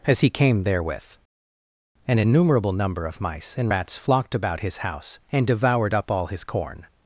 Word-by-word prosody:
As 135 -3 +5
he 140 - +5
came 125 -9 +3
therewith, 90 -4 -3 0.9
an 125 -2 +3
innumerable 120 - +4
number 95 -3 -3
of 80 +5 -9
mice 85 -3 -4
and 120 -4 -1
rats 95 -4 0
flocked 130 -1 0
about - - -2
his - - -4
house - - -6
and 135 -3 +2
devoured 120 -3 +2
up 105 0 -1
all 95 -3 -1
his 90 -4 -7
corn. - - -7
105 Hz, 180 wpm, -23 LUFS, 95-125 Hz, 0.9 s, As